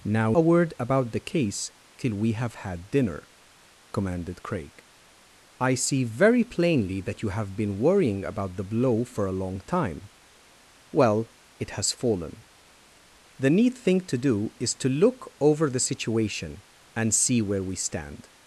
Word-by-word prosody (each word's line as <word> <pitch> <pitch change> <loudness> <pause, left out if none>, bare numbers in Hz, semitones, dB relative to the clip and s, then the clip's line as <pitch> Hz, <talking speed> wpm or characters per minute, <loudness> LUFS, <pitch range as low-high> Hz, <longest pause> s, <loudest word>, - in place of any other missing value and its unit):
"Now 110 +2 +1
a - - +7
word 170 0 +4
about 125 -1 0
the - - -3
case 100 -4 -2 0.3
till 105 - -3
we 110 +3 0
have 120 +1 -5
had 90 0 -11
dinner," 130 -9 -1 0.6
commanded 90 -2 -5
Craig. 90 -10 -9 0.8
"I 130 +1 +3
see 130 +1 +1
very 210 - +5
plainly 155 - +1
that 100 +4 -8
you 110 - -2
have 100 -1 -6
been 100 -2 -3
worrying 125 - +3
about 95 -3 -6
the 105 - -6
blow 115 +3 +1
for 115 -4 -4
a 95 0 -3
long 95 0 -6
time. 145 - -3 0.8
Well, 110 +2 +3 0.3
it - - -6
has - - +1
fallen. - - -3 1.0
The 135 +1 +3
neat 245 +8 +4
thing 185 -5 +3
to 140 -8 -4
do 115 -5 0
is 120 -3 0
to 135 - -1
look 220 - +2
over 150 +1 +4
the 130 - -2
situation 115 -6 -2 0.3
and 110 -1 +2
see 120 +1 +5
where 100 -2 -2
we 95 0 -7
stand." - - -6
115 Hz, 160 wpm, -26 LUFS, 100-140 Hz, 1.0 s, a